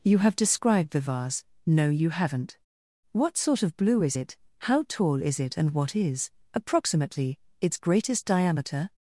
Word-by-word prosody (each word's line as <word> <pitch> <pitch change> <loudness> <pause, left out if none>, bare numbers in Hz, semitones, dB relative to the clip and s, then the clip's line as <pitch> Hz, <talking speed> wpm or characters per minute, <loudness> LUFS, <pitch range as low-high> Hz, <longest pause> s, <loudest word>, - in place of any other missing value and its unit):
You 205 0 +6
have 210 0 +4
described 210 - +3
the 150 - 0
vase 130 -1 -3 0.2
no 155 -3 +4
you 160 +3 +1
haven't. 150 -7 -3 0.5
What 315 +10 0
sort 280 -7 +2
of 165 -5 -1
blue 220 +2 +3
is 140 -4 +1
it, 130 -1 -6 0.2
how 280 +5 +2
tall 150 -10 0
is 145 -1 -1
it 130 -2 -4
and 155 -1 +1
what 145 +1 -2
is, 150 -11 -1 0.2
approximately, 150 - -1 0.2
its 180 -4 0
greatest 215 +7 +1
diameter? 175 -3 0
165 Hz, 165 wpm, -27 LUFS, 140-210 Hz, 0.5 s, You